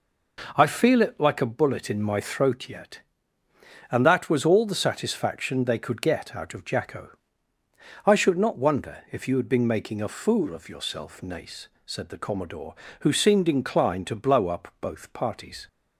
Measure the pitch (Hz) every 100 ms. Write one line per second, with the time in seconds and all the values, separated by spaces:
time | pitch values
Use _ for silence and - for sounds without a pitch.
0 | _ _ _ - - - 151 - 240 254
1 | 214 - 147 - 123 113 151 107 - 104
2 | 107 104 - - 139 127 - 110 - -
3 | _ _ _ _ _ _ - - - 123
4 | 139 175 - 156 156 196 220 180 131 -
5 | 120 - 107 - - 131 123 113 - 110
6 | 160 143 - 104 80 104 - 127 - 87
7 | - _ _ _ _ _ _ _ - -
8 | - 208 - 175 208 - 135 143 - -
9 | _ 123 - 131 107 127 117 110 - 107
10 | 104 - - 226 131 82 - 82 - -
11 | 76 - 92 82 - - - _ - -
12 | 85 95 - 101 87 80 73 - - -
13 | 156 135 214 208 165 139 127 170 123 90
14 | 90 110 131 135 87 85 - _ 92 80
15 | - - 120 - 80 - - _ _